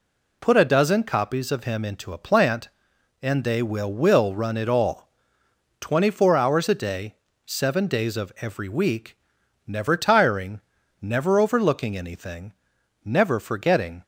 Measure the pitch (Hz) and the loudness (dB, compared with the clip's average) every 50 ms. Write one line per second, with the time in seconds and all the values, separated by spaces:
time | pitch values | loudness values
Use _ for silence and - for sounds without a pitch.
0 | _ _ _ _ _ _ _ _ - - 240 233 170 131 139 135 147 143 196 220 | _ _ _ _ _ _ _ _ 0 4 4 4 6 6 4 2 4 2 2 0
1 | 226 - - 110 104 - 127 131 127 - 147 123 - 120 113 110 110 104 98 - | 0 -2 -2 -2 -2 -2 -4 -6 -4 -4 -6 -6 -4 -6 -4 -4 -4 -6 -8 -10
2 | - 98 87 - - - 196 226 190 123 113 117 - - _ _ _ _ _ _ | -12 -14 -14 -14 -4 0 2 4 4 2 0 -4 -8 -16 _ _ _ _ _ _
3 | _ _ _ _ - 131 139 139 120 120 113 117 120 110 107 104 101 101 101 110 | _ _ _ _ -4 -2 -2 0 0 0 -2 -2 -2 -2 -2 -4 -4 -4 -2 0
4 | 147 196 208 139 107 98 95 101 113 113 110 110 110 113 123 123 110 87 - - | 2 4 4 4 4 2 -2 -4 -4 -2 -2 -2 -2 0 2 2 2 0 -2 -6
5 | _ _ _ _ _ _ _ _ _ _ _ _ _ _ _ _ - - 151 160 | _ _ _ _ _ _ _ _ _ _ _ _ _ _ _ _ -8 -2 0 0
6 | 196 214 202 - 196 185 170 143 123 131 147 160 165 - 202 135 - 101 95 92 | 0 0 2 2 4 4 4 4 2 2 0 0 0 0 -2 -2 -2 -6 -6 -6
7 | 101 107 _ _ _ _ _ _ _ - - - 139 135 135 185 202 175 139 113 | -8 -12 _ _ _ _ _ _ _ -12 -6 -2 -2 -2 0 -2 -2 0 -2 -2
8 | 113 117 104 110 101 95 - - 120 113 - - 104 95 101 147 208 175 113 113 | -2 -2 -4 -6 -8 -8 -10 -10 -10 -10 -8 -8 -10 -6 -2 -2 0 0 -2 -4
9 | _ - _ _ _ _ _ _ _ _ _ _ _ - 101 107 104 - 165 170 | _ -16 _ _ _ _ _ _ _ _ _ _ _ -8 -6 -4 0 0 -2 0
10 | - - 226 220 185 123 104 95 92 92 107 107 _ _ _ _ _ _ _ _ | 2 4 6 6 6 4 2 -2 -6 -8 -12 -14 _ _ _ _ _ _ _ _
11 | - 101 117 127 143 185 196 202 214 214 247 240 220 165 135 - - 110 101 95 | -6 -2 -2 -2 0 2 2 2 2 2 2 2 2 2 0 0 -4 -6 -6 -6
12 | 85 85 85 - - 95 85 85 92 107 _ _ _ _ _ _ _ _ _ _ | -8 -10 -12 -12 -12 -12 -12 -12 -14 -16 _ _ _ _ _ _ _ _ _ _
13 | _ 104 117 170 226 180 127 107 - - 117 101 - 160 180 143 92 85 85 90 | _ 0 2 2 2 2 0 -4 -2 -6 -8 -2 2 2 2 2 0 -6 -10 -14
14 | - | -18